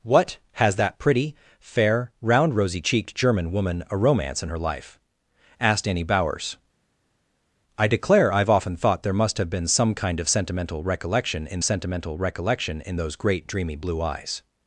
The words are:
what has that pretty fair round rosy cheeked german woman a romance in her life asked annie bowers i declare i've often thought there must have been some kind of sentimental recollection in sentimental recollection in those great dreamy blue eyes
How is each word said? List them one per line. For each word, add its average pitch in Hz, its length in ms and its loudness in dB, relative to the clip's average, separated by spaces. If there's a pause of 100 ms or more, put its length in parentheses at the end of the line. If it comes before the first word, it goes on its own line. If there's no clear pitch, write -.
what 139 360 2 (140)
has 101 240 2
that - 200 0
pretty 143 380 0 (240)
fair 117 520 0 (120)
round 123 320 4
rosy 92 260 0
cheeked - 320 -2
german 98 380 0
woman 90 400 -2
a 101 60 -2
romance 98 440 0
in 85 80 -8
her 82 80 -6
life 80 420 -6 (600)
asked 107 280 2
annie 90 140 0
bowers 85 560 -2 (1200)
i 107 120 2
declare 135 420 4
i've 101 180 2
often 95 280 2
thought 95 260 0
there 98 100 -2
must 104 240 0
have 90 140 -2
been 85 160 -4
some 113 260 2
kind 87 280 -2
of 80 80 -4
sentimental 90 560 -2
recollection 90 600 -2
in 85 180 -6
sentimental 87 560 -4
recollection 92 600 -4
in 90 180 -6
those 80 180 -4
great 95 320 -2
dreamy 85 280 -4
blue 82 260 -4
eyes - 400 -6 (240)